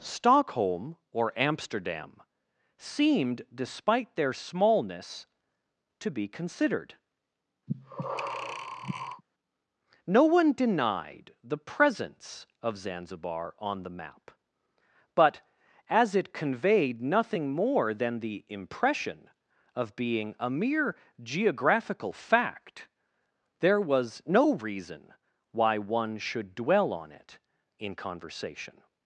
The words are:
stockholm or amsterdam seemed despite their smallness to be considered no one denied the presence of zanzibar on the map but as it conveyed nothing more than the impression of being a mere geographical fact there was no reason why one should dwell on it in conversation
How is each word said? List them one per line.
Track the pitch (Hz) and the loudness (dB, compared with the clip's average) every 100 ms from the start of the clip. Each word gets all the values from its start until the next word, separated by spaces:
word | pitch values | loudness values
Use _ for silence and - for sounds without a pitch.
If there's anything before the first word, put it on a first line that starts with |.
stockholm | - - 233 277 277 127 95 87 131 165 _ | -12 2 6 6 4 0 0 0 -6 -12 _
or | 117 113 | -2 0
amsterdam | - 139 151 - 110 90 80 69 - _ _ _ _ _ | 2 0 0 -6 -6 -6 -8 -10 -20 _ _ _ _ _
seemed | _ - - 302 262 127 120 - | _ -12 0 2 4 2 -2 -8
despite | 120 123 - - 240 233 - | -8 -8 -2 0 0 -2 -2
their | 139 | -2
smallness | 120 - 175 208 214 107 87 - - - _ _ _ _ _ _ _ | -2 -8 2 4 4 0 -10 -12 -18 -20 _ _ _ _ _ _ _
to | 214 | -6
be | 123 101 | -4 -6
considered | - 170 - 302 127 76 - _ _ _ _ _ _ - - - - - - - - - - - - 131 - - - _ _ _ _ _ _ _ _ - | -6 -10 -2 -2 -2 -6 -20 _ _ _ _ _ _ -8 -8 -8 -10 -8 -6 -6 -8 -10 -12 -14 -12 -10 -10 -10 -14 _ _ _ _ _ _ _ _ 2
no | 208 311 | 6 6
one | 349 320 | 6 4
denied | 247 247 175 117 92 76 - - _ | 4 2 4 2 0 -6 -16 -20 _
the | 117 147 | -8 -8
presence | - - 294 196 87 - - - - _ | -8 2 2 2 -10 -10 -18 -18 -20 _
of | 117 101 | -6 -6
zanzibar | 98 87 87 90 87 82 85 _ | -8 -8 -10 -10 -6 -6 -8 _
on | 104 98 | -8 -6
the | 92 87 | -8 -12
map | 78 - - _ _ _ _ _ _ _ _ - | -14 -16 -20 _ _ _ _ _ _ _ _ 6
but | 156 - _ _ _ _ - | 6 4 _ _ _ _ 0
as | 196 233 | 2 4
it | 190 175 | 2 0
conveyed | - 151 127 175 214 139 117 | -4 -4 0 4 4 2 -2
nothing | 127 196 226 185 139 | 0 0 0 -4 -2
more | 143 226 269 110 | 0 2 2 0
than | 107 120 117 | 0 -2 -2
the | 113 101 _ | -6 -8 _
impression | 104 95 - 254 294 - 78 - _ _ _ _ | -12 -10 0 0 0 -6 -10 -18 _ _ _ _
of | - 113 - | -6 -6 -4
being | 120 113 107 - | -2 -2 -4 -6
a | 123 | -4
mere | 135 240 311 262 - _ - | -2 0 0 -2 -4 _ -18
geographical | 117 151 214 131 139 220 - 196 101 | -8 0 0 2 2 2 0 -6 -6
fact | - - 233 190 - - - - _ _ _ _ _ _ _ | -8 2 2 2 -8 -20 -20 -20 _ _ _ _ _ _ _
there | 170 208 | 4 4
was | 170 135 120 - - | 4 2 0 -8 4
no | 196 302 220 | 6 6 2
reason | 110 98 85 76 - _ _ _ _ | -4 -6 -8 -14 -16 _ _ _ _
why | 110 110 107 | 2 2 2
one | 101 113 110 110 | 0 -2 -2 -6
should | - 117 98 | -6 -6 -8
dwell | 95 120 196 170 | -6 2 2 2
on | 87 78 | -4 -10
it | 71 - - _ _ _ _ | -18 -20 -20 _ _ _ _
in | 104 95 | -10 -8
conversation | 98 87 82 - 90 73 - _ _ _ | -8 -8 -12 -10 -10 -10 -16 _ _ _